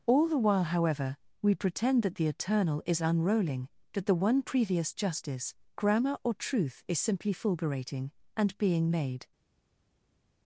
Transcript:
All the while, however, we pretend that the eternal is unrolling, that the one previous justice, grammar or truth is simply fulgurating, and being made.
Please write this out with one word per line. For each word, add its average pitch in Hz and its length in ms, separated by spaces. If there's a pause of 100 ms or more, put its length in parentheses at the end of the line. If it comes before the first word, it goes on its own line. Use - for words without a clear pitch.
All 285 200
the 320 100
while, 202 260
however, 156 540 (240)
we 208 120
pretend 226 500
that 185 120
the 160 120
eternal 165 580
is 170 160
unrolling, 165 680 (240)
that 196 140
the 190 80
one 214 260
previous 185 520
justice, 151 600 (220)
grammar 233 480
or 240 100
truth - 540
is 175 100
simply 202 360
fulgurating, 139 760 (240)
and 208 220
being 165 320
made. 135 360 (1300)